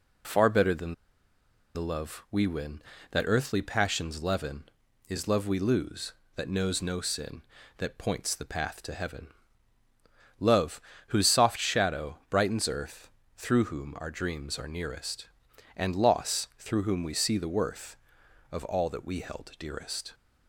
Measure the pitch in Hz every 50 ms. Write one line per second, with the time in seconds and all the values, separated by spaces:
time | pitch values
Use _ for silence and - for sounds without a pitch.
0 | _ _ _ _ _ - - 101 110 113 110 107 95 92 90 78 85 85 82 _
1 | _ _ _ _ _ _ _ _ _ _ _ _ _ _ _ 85 85 85 82 76
2 | 78 73 - - - _ - 101 101 95 80 76 73 73 73 76 - - - -
3 | - _ - 87 - - 107 123 135 - - 98 98 - - 113 101 95 - -
4 | 87 80 76 76 80 92 98 92 - 71 76 71 - - _ _ _ _ _ _
5 | _ - 95 85 - 104 104 104 98 101 98 92 95 113 127 95 - - - -
6 | - - - _ _ _ _ - - - 95 95 95 95 87 - 92 90 90 90
7 | 85 - - - 73 - - 76 - _ - - - - _ - 95 - - -
8 | - 110 87 - - - - - 78 - - 80 76 73 - - - - 80 -
9 | 90 82 - - 80 - - _ _ _ _ _ _ _ _ _ _ _ _ _
10 | _ _ _ _ - - _ _ 95 110 117 101 80 - - - - - - -
11 | - _ - 104 98 - - 131 120 117 - - - - - 113 98 90 73 71
12 | 76 71 - - _ _ - 98 104 95 110 107 - 82 67 69 73 - - -
13 | - - _ _ _ _ _ - - - 123 120 113 - 85 69 69 71 71 -
14 | 80 80 78 - 90 87 82 76 69 71 - - - 76 78 87 85 71 65 67
15 | - - - - - - _ _ _ _ _ - - - - - 90 95 87 92
16 | 110 120 92 - - - - - - - _ _ - - 113 107 98 107 95 90
17 | 85 78 73 - - - 110 101 87 82 85 107 90 58 - - - - - _
18 | _ _ _ _ _ - - - _ _ - 85 - - - 92 85 82 - -
19 | - - 92 90 - - - - - - - _ 80 76 71 - - - - -
20 | - - - _ _ _ _ _ _